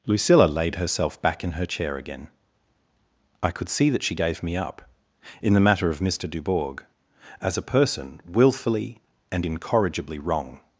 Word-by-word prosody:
Lucilla 110 Hz, -, +7 dB
laid 80 Hz, +1 st, -1 dB
herself 85 Hz, -1 st, -2 dB
back -, -, 0 dB
in 90 Hz, -, -3 dB
her 85 Hz, +3 st, -4 dB
chair 75 Hz, -4 st, -4 dB
again. 65 Hz, -, -12 dB, 1.1 s
I -, -, +2 dB
could -, -, -8 dB
see 145 Hz, +1 st, +3 dB
that 120 Hz, -, -1 dB
she -, -, 0 dB
gave 80 Hz, 0 st, -2 dB
me 85 Hz, +1 st, -4 dB
up, 95 Hz, -, -6 dB, 0.6 s
in 105 Hz, -2 st, +4 dB
the 100 Hz, 0 st, +6 dB
matter 95 Hz, -4 st, +4 dB
of 80 Hz, -2 st, -4 dB
Mister 95 Hz, -3 st, -2 dB
Dubourg, 70 Hz, -, -4 dB, 0.6 s
as -, -, -2 dB
a -, -, -3 dB
person 65 Hz, 0 st, 0 dB
willfully 115 Hz, +2 st, +2 dB, 0.3 s
and 90 Hz, -1 st, -2 dB
incorrigibly 80 Hz, -2 st, -1 dB
wrong. 75 Hz, -4 st, -4 dB
85 Hz, 160 wpm, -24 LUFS, 80-105 Hz, 1.1 s, Lucilla